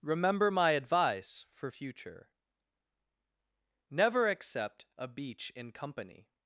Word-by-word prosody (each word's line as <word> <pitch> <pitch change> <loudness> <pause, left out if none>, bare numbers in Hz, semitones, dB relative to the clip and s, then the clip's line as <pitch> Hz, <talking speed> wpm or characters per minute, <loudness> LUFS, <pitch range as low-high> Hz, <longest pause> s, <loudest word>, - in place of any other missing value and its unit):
Remember 185 +7 +3
my 180 -4 +5
advice 145 - +1
for 135 - -9
future. 130 +1 -13 1.6
Never 230 - +4
accept 105 - -3
a 130 - -8
beach 125 -1 -9
in 120 -1 -12
company. 130 -9 -12
145 Hz, 100 wpm, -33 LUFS, 125-180 Hz, 1.6 s, my